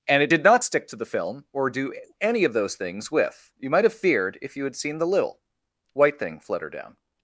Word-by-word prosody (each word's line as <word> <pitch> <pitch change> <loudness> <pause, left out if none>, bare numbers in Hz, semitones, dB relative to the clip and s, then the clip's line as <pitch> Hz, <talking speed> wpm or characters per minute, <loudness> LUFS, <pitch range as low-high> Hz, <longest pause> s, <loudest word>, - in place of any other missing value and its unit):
And 140 0 +6
it 150 - 0
did 165 -2 +5
not 245 0 +8
stick - - -1
to - - -13
the - - -6
film 155 - -6
or 135 -1 0
do 135 +2 -5 0.3
any 225 +2 +2
of - - +1
those 100 - -1
things 95 +4 -8
with - - -1
you 135 - -9
might 190 +8 +4
have 225 - +5
feared 185 - +1
if 135 0 -12
you 140 - -5
had 135 -3 -6
seen 150 +1 -5
the 165 - 0
little, 190 - 0 0.5
white 145 0 +4
thing 80 -1 -7
flutter - - -6
down. - - -14
145 Hz, 240 wpm, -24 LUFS, 135-190 Hz, 0.5 s, not